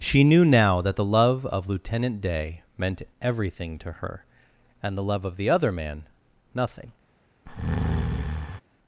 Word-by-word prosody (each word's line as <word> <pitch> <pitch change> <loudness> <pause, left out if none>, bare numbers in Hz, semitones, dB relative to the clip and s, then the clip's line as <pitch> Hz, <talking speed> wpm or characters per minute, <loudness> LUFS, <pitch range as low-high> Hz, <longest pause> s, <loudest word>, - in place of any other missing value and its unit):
She 140 -1 +6
knew 160 +5 +8
now 110 - +6
that 95 +1 -2
the 105 - 0
love 120 +5 +4
of 95 -3 -4
Lieutenant 110 +3 -3
Day 80 -2 -4 0.2
meant 95 -1 -3 0.2
everything 95 -9 -4
to 85 +1 -10
her, - - -11 0.6
and 100 -1 -4
the 100 - -4
love 100 -1 -2
of 90 -2 -6
the 100 - -2
other 165 - +3
man 75 -2 -9 0.5
nothing. - - -5
100 Hz, 140 wpm, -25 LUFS, 90-115 Hz, 0.6 s, knew